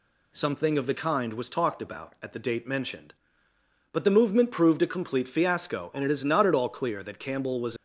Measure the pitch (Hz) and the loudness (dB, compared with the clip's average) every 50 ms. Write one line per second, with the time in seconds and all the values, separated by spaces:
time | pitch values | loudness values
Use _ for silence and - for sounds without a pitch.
0 | _ _ _ _ _ _ _ - - 143 143 - 156 156 151 143 127 131 131 - | _ _ _ _ _ _ _ -2 -2 -2 0 0 0 0 0 0 0 -2 -4 -2
1 | 147 165 156 135 123 113 110 117 120 - - 170 170 156 - - 110 - 87 78 | 0 0 0 0 -2 -2 -4 -6 -6 -4 0 0 0 0 0 -4 -10 -10 -10 -14
2 | 80 - - _ - - - 113 107 120 117 117 - 123 135 135 127 - - 82 | -14 -16 -16 _ -16 -12 -12 -6 -4 -2 -4 -4 -4 -4 -4 -4 -4 -4 -8 -8
3 | 76 73 - _ _ _ _ _ _ _ _ _ _ _ _ _ _ _ - 165 | -14 -20 -20 _ _ _ _ _ _ _ _ _ _ _ _ _ _ _ -6 0
4 | - 202 196 214 240 208 190 240 240 240 - - 170 165 156 139 170 165 - 185 | 2 6 6 6 6 6 4 2 2 2 2 4 4 4 6 4 0 -2 0 -6
5 | 170 - 135 131 123 131 - 160 170 180 180 170 - - 117 95 87 90 - 139 | -6 0 0 -2 -2 0 0 0 2 2 2 0 0 -2 -4 -6 -8 -8 -6 -2
6 | 139 139 151 131 131 143 156 185 208 190 156 135 123 120 - - 135 123 104 98 | 0 0 0 0 2 2 4 4 6 4 4 2 0 -2 -4 -4 -4 -4 -4 -4
7 | 95 101 104 - - 135 135 135 135 131 131 123 120 117 - - | -8 -12 -12 -10 -8 -6 -4 -4 -2 -2 -2 -2 -2 -4 -4 -4